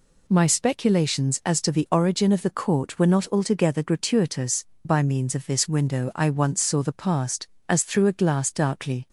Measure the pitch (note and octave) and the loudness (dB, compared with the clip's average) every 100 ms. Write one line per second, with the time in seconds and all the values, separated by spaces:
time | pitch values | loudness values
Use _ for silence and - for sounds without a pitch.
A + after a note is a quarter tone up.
0 | _ _ _ F#3 E3 - A#3+ C#4 A#3 F#3+ | _ _ _ 2 4 2 -2 0 2 2
1 | D3+ - C3+ C3+ - E3+ - D#3 D3+ E3+ | 0 0 -2 -2 -2 -2 0 -2 0 2
2 | F3 F3+ G3 G3 F#3 - - D3 C3 - | 2 2 2 2 0 -4 0 0 -2 0
3 | F3 F#3+ F#3+ G3+ F#3+ G3+ E3+ D3 D#3 E3 | 2 4 2 -2 0 0 2 0 -2 -2
4 | - A#3+ E3 - B2 - - - E3 D3+ | 0 0 0 -2 -4 -4 -8 -18 0 2
5 | C#3+ C3+ C3 C#3 C3+ C3+ - D3+ C#3+ C3 | 2 0 -2 -4 -4 -4 0 0 0 -2
6 | B2+ - D#3 C#3+ C#3+ - - D3+ C#3 - | -4 -2 -2 2 0 0 -2 0 -2 -4
7 | G3 D3+ B2+ - - - - F3 - G#3 | -2 0 -2 -6 -10 -18 -2 -2 0 2
8 | G3 F#3+ F3 C#3 C3+ - C#3+ C#3 C#3+ B2+ | 2 2 0 2 -2 -2 -2 -2 -6 -6
9 | B2+ | -6